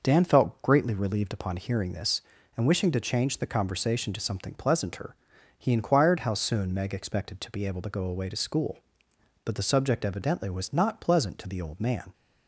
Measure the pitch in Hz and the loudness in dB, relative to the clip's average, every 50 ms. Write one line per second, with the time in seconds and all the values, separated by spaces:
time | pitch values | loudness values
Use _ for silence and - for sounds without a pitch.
0 | - 131 139 170 185 - - 139 117 87 - _ - - 135 147 - 120 110 95 | 4 4 4 4 4 6 6 6 6 6 -2 _ 2 4 4 4 4 2 -2 0
1 | 101 95 101 104 104 92 - - - 98 90 92 - - 123 113 95 90 82 82 | 0 0 0 0 0 -2 -4 -6 -6 -6 -6 -6 -4 -2 0 0 0 -2 -4 -4
2 | 78 - - - _ _ _ _ _ _ _ - 117 131 175 - - 180 143 120 | -2 -2 -2 -4 _ _ _ _ _ _ _ 0 4 4 4 4 2 2 0 0
3 | - - - 120 123 143 - - 147 - - 113 98 90 92 - - 113 117 120 | -2 0 0 0 0 0 -2 -4 -8 -2 0 0 0 0 -2 -2 -2 -2 -2 0
4 | - 104 95 - - - 101 95 - - - - - 131 160 165 - 87 - - | -2 -4 -6 -6 -4 -6 -6 -6 -6 -10 -12 -4 0 0 2 2 0 -6 -8 -10
5 | - - - _ _ _ _ - _ _ _ _ - 135 120 113 107 - 139 139 | -12 -14 -14 _ _ _ _ -20 _ _ _ _ 0 2 2 2 4 4 6 6
6 | 151 170 180 160 - 120 107 - - - 120 107 95 92 92 95 95 98 98 95 | 6 6 4 2 0 -2 -2 -2 -2 -2 0 0 0 0 0 -2 -2 -2 -4 -6
7 | - - - 101 - - 95 92 - - - 98 101 98 90 90 87 101 - 101 | -6 -4 -4 -4 -4 -4 -12 -14 -14 -10 -6 -6 -4 -4 -4 -6 -8 -6 -4 -4
8 | 92 92 90 92 95 92 - - - - - 160 151 - - - _ _ _ _ | -4 -2 -4 -4 -4 -6 -4 -6 -6 -4 -2 -2 -2 -4 -6 -10 _ _ _ _
9 | _ _ _ _ _ _ _ _ _ - 107 - 101 - - 135 135 135 120 - | _ _ _ _ _ _ _ _ _ -4 -4 -2 0 2 2 2 4 2 0 0
10 | - 101 90 101 95 139 175 - - 98 90 92 92 - - 151 196 226 214 - | 0 -4 -4 -2 -2 -2 -2 -2 -4 -6 -4 -4 -6 -2 0 0 0 0 -2 -2
11 | - - 175 165 117 95 - - - 90 95 90 87 78 78 - 107 123 123 87 | 0 2 2 2 2 0 -8 -10 -10 -6 -6 -4 -6 -6 -6 -4 -2 -2 -2 -2
12 | - - - _ _ _ _ _ _ | -6 -12 -20 _ _ _ _ _ _